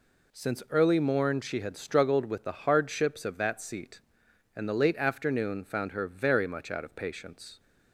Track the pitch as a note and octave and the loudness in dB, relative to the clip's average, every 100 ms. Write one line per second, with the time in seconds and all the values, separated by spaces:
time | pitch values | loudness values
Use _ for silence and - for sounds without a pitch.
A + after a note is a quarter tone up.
0 | _ _ _ - C3 B2 - D#3 E3 E3+ | _ _ _ -6 -4 -4 0 4 6 4
1 | C#3 C#3 C#3 C#3 - B2 G2+ - - D3 | 4 2 2 0 -2 -4 -4 -8 0 2
2 | C#3 C#3 A#2 G#2+ G#2 - - D3+ D3 - | 4 2 2 -4 -4 -4 2 2 2 -2
3 | D3 - G#2 F2 G#2+ A2+ - G#2 - - | -2 -2 -8 -2 -4 -4 -10 -10 -10 -20
4 | _ _ _ _ _ - G#2+ A2 D3+ D#3+ | _ _ _ _ _ -8 -2 2 2 4
5 | C#3 - D3+ B2+ G#2 G2 F#2 G#2+ G2 G2 | 0 0 0 0 0 -4 -4 -4 -2 -4
6 | F#2+ F#2 C3+ B2 F#2 E2+ - F2 D#2 - | -4 0 2 4 2 -4 -6 -8 -8 -8
7 | F#2 - F2 E2+ - - _ _ _ | -8 -8 -14 -16 -20 -20 _ _ _